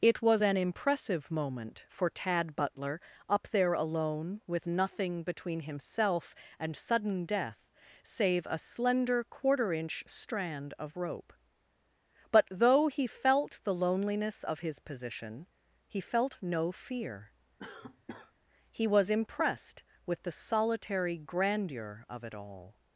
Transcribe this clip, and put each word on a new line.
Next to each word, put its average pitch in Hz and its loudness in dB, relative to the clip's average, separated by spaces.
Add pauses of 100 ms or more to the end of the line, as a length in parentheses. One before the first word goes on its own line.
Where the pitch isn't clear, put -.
It 226 6
was 226 6
an 202 4
impressive 185 0
moment 135 -4
for - 0
Tad 170 0
Butler 143 -2 (260)
up - 0
there 180 4
alone, 160 -2
with 170 -2
nothing 175 -2
between 165 -4
himself 170 -2 (240)
and 160 -4
sudden 208 0
death 156 -4 (360)
save 180 2
a 160 -2
slender 247 0
quarter 254 0
inch 160 -4
strand 160 -6
of 147 -8
rope. 165 -6 (960)
But - 8
though 254 6
he 269 0
felt - 2
the 196 0
loneliness 202 0
of - -4
his 156 -4
position, 120 -8 (400)
he 202 -4
felt 247 -2
no 175 0
fear; 127 -8 (1400)
he 226 0
was 202 6
impressed 220 -2 (220)
with 170 -4
the 170 -4
solitary 202 -2
grandeur 156 -2
of 110 -8
it 113 -10
all. 98 -12 (160)